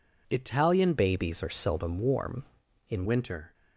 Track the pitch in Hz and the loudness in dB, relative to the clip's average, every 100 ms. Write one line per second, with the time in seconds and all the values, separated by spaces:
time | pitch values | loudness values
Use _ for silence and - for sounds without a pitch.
0 | _ _ _ 131 127 127 160 185 185 143 | _ _ _ -4 -2 2 4 4 4 4
1 | 95 92 90 80 78 - - 80 85 87 | 2 2 -2 -2 -4 -2 0 0 -2 -2
2 | 120 131 - - - _ _ _ _ 101 | 0 0 -2 -8 -12 _ _ _ _ -4
3 | 95 123 - 85 76 _ _ | 0 0 -2 -10 -10 _ _